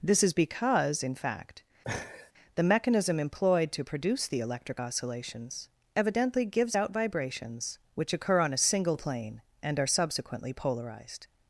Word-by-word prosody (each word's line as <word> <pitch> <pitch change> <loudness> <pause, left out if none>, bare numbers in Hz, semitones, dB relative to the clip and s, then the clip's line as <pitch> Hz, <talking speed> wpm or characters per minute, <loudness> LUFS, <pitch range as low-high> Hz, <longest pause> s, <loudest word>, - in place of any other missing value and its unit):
This 200 +2 +6
is 190 -4 +5
because, 165 - +2
in 130 0 -2
fact, - - -7 0.9
the 170 - +2
mechanism 205 -2 +4
employed 160 +2 +2
to 145 -4 -3
produce 180 - -1
the 135 - -3
electric 120 +2 -6
oscillations 120 0 -6 0.3
evidently 240 +4 +2
gives 230 +2 +1
out 200 +1 +1
vibrations 130 - -3 0.2
which 160 +3 -2
occur 180 +1 +3
on 155 -5 +2
a - - -5
single 170 - +4
plane 115 -6 -7 0.2
and 145 0 -2
are 135 - +2
subsequently 130 -7 0
polarized. 120 -5 -6
155 Hz, 140 wpm, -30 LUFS, 130-200 Hz, 0.9 s, This